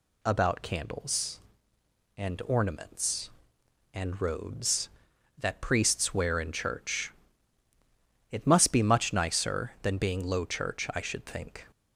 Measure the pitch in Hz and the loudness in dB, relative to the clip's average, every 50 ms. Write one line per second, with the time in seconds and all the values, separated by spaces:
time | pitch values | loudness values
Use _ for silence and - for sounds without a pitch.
0 | _ _ _ _ _ 110 104 104 92 90 - - - - 95 82 - - - - | _ _ _ _ _ 0 2 4 4 2 2 -2 -4 -6 -6 -6 -4 -6 -8 -8
1 | - 143 - - - - - - - - _ _ _ _ _ _ _ _ _ _ | -4 -4 -2 -2 -2 -4 -8 -14 -18 -20 _ _ _ _ _ _ _ _ _ _
2 | _ _ _ - 101 95 90 87 - - 127 120 107 95 80 - - - - - | _ _ _ -6 -4 -4 -4 -6 -2 2 2 4 4 2 0 -6 -12 -16 -8 -4
3 | - - - - - - - - - _ _ _ _ _ _ _ _ _ - 98 | -4 -2 -2 -4 -8 -10 -16 -20 -20 _ _ _ _ _ _ _ _ _ -8 -6
4 | 95 92 92 98 92 85 78 - - 92 - - 117 - - - - - - - | -4 -4 -2 -2 -2 -2 -2 -4 -6 -10 -10 -4 0 0 0 0 -2 -8 -12 -20
5 | _ _ _ _ _ _ _ - - 98 - - - - 135 113 104 - - - | _ _ _ _ _ _ _ -4 -4 -4 -4 -4 -2 2 4 4 4 4 2 2
6 | - - - 98 87 85 82 85 80 80 78 - - - 64 - - - - - | -2 0 2 2 2 2 2 0 -2 -2 -4 -4 -4 -4 -6 -4 -6 -6 -6 -6
7 | - - - - _ _ _ _ _ _ _ _ _ _ _ _ _ _ _ _ | -6 -8 -12 -20 _ _ _ _ _ _ _ _ _ _ _ _ _ _ _ _
8 | _ _ _ _ _ _ - 110 - 135 160 180 - - - 127 104 104 113 117 | _ _ _ _ _ _ -10 -2 4 6 8 8 6 6 6 4 6 6 6 4
9 | - - - 95 85 82 - - - - - - - - - - - 101 98 95 | 4 0 0 0 0 2 0 -2 -2 -2 -2 -4 -4 -8 -10 -4 -2 -2 0 2
10 | 104 95 90 95 92 90 92 92 85 - - - - - - - - - - 87 | 0 0 0 -2 -2 0 0 0 0 -2 -4 -4 -4 -4 -4 -6 -8 -4 -4 -6
11 | - - - - - - - 90 - - _ - - - _ _ _ _ _ | -6 -4 -8 -8 -10 -10 -10 -10 -10 -10 _ -18 -20 -20 _ _ _ _ _